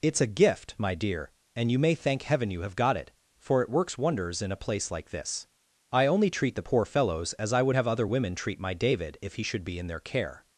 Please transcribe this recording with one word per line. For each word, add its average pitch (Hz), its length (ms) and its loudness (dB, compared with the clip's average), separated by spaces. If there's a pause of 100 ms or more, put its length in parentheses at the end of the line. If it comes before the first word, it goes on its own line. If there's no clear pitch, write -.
It's 151 180 2
a 143 60 6
gift, 120 540 2
my 95 160 0
dear, 85 360 -2 (240)
and 117 160 0
you 123 60 4
may 160 160 4
thank 139 300 0
heaven 127 260 0
you 87 120 -4
have 98 140 -8
got 123 220 2
it, - 140 -10 (260)
for 131 240 2
it - 80 -2
works 160 300 0
wonders 107 420 0
in 95 100 -2
a 98 40 -2
place - 340 -4
like 82 220 -6
this." - 340 -6 (460)
"I 131 160 4
only 196 240 4
treat - 240 0
the 95 80 -4
poor 110 240 2
fellows 87 480 0
as 107 180 -4
I 123 120 2
would 131 120 2
have 127 160 2
other 113 180 0
women 104 300 0
treat - 240 -6
my 95 160 -4
David 87 480 0
if 98 140 -10
he 110 80 -4
should 98 200 -6
be 87 140 -6
in 87 80 -6
their 82 140 -6
care. 85 440 -6 (140)